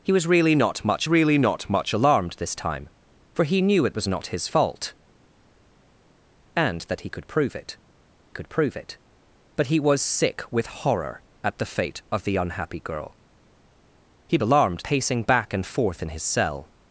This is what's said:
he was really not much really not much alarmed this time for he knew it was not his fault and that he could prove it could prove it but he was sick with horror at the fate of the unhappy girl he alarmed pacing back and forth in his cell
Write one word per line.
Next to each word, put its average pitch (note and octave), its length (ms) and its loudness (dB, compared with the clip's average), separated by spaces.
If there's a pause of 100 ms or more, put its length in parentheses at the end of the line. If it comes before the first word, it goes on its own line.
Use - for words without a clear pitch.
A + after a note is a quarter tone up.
he - 80 0
was F3+ 160 2
really E3 280 6
not B2 280 2
much G#2+ 260 0
really D#3 300 6
not A2+ 300 2
much G2 240 0
alarmed A2 440 2
this - 180 -6
time C#2+ 340 -6 (460)
for F3 80 2
he F3+ 180 2
knew F#3+ 240 4
it G#2 100 -2
was G2+ 120 -4
not F#2 200 -4
his - 200 -6
fault - 500 -2 (1600)
and G#2 260 0
that - 200 -6
he - 80 -10
could - 180 -12
prove C#3+ 280 -2
it - 220 -12 (540)
could - 180 -12
prove D3 280 0
it - 220 -14 (580)
but C3 120 0
he D#3 120 2
was C#3+ 220 2
sick - 480 -2
with - 320 -4
horror E2+ 400 -2 (220)
at G#2 140 -4
the - 80 -4
fate - 360 -4 (100)
of G#2 120 -2
the G2 140 0
unhappy F2 420 -4
girl - 380 -10 (1080)
he E3 140 2
alarmed A2+ 420 2
pacing B2 440 -2
back A#2+ 300 0
and F#2+ 120 -2
forth G2+ 360 -2
in D#2+ 80 -6
his D#2+ 140 -10
cell D2+ 480 -2 (180)